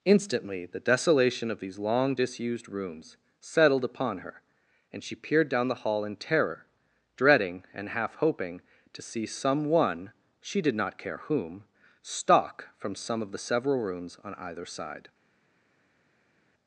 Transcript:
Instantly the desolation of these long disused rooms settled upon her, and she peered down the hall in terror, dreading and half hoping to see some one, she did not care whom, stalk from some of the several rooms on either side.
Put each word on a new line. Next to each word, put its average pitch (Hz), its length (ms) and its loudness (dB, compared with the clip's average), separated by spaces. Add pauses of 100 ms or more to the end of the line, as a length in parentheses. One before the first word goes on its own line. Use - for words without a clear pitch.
Instantly 107 600 2
the 95 140 -10
desolation 123 720 4
of 101 80 -6
these 95 180 -8
long 123 380 0
disused 120 560 -4
rooms 92 480 -8 (240)
settled 139 420 4
upon 117 360 -4
her, - 240 -14 (500)
and 104 100 -10
she - 120 -10
peered 151 340 2
down 127 200 0
the 120 140 -4
hall 107 220 0
in 104 100 -6
terror, 113 520 -2 (500)
dreading 104 480 4 (100)
and 101 140 -8
half 113 280 -4
hoping 92 440 -2 (320)
to - 100 -16
see 110 240 -6
some 143 380 -2
one, 110 480 0 (280)
she - 200 -4
did 147 140 0
not 101 240 -4
care 87 260 -8
whom, 101 400 -4 (360)
stalk - 760 0
from 101 180 -6
some 113 260 -6
of 98 120 -8
the 98 60 -10
several 127 420 -2
rooms 90 420 -6
on 104 120 -10
either 87 300 -10
side. 76 440 -12 (1600)